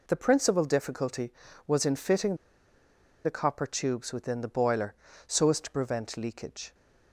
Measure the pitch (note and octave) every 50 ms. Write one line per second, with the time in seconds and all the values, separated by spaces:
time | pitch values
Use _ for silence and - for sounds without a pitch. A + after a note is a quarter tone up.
0 | _ - F3 - - - C4 C4+ - - G3 F3 D#3+ C#3 D3 C#3 - - B2+ -
1 | C#3 B2+ - - A#2+ A#2+ _ - - - - - _ - D3 C#3+ - D3 C#3 -
2 | - - F#3+ F#3+ - G3+ F#3 - _ _ _ _ _ _ _ _ _ _ _ _
3 | _ _ _ _ - D#3 - - - D3+ - - C#3+ - - - - C3+ B2 A#2
4 | - - - A#2+ - C3 A#2+ A#2+ A#2 A2+ - B2+ B2 A#2+ A#2 A2 G#2 G2+ - _
5 | _ - - - - - - - D#3+ D3+ D3+ - - - - C#3+ C3 A#2+ A#2+ A#2
6 | A2 - - A#2 A2 A#2 - - - - _ - - - _ _ _ _ _ _
7 | _ _